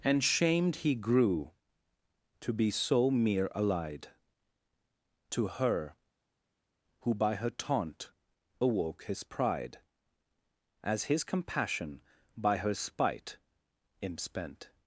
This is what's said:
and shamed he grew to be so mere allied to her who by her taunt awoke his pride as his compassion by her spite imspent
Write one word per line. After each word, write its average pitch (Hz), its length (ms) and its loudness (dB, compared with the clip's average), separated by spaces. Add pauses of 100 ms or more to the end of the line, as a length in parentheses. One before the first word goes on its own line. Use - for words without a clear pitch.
and 139 200 4
shamed 170 540 2
he 147 180 2
grew 107 560 2 (880)
to 120 120 -2
be 110 180 4
so 131 400 2
mere 107 420 2
allied 85 560 -2 (1200)
to 113 160 0
her 92 480 -2 (1040)
who 117 140 0
by 107 200 0
her 107 160 -2
taunt 98 600 -4 (500)
awoke 101 440 0
his - 180 -4
pride 80 560 -4 (1040)
as 107 220 -2
his 160 180 0
compassion 120 760 -4 (360)
by 104 200 2
her 101 180 0
spite - 640 -4 (640)
imspent 85 720 -8 (140)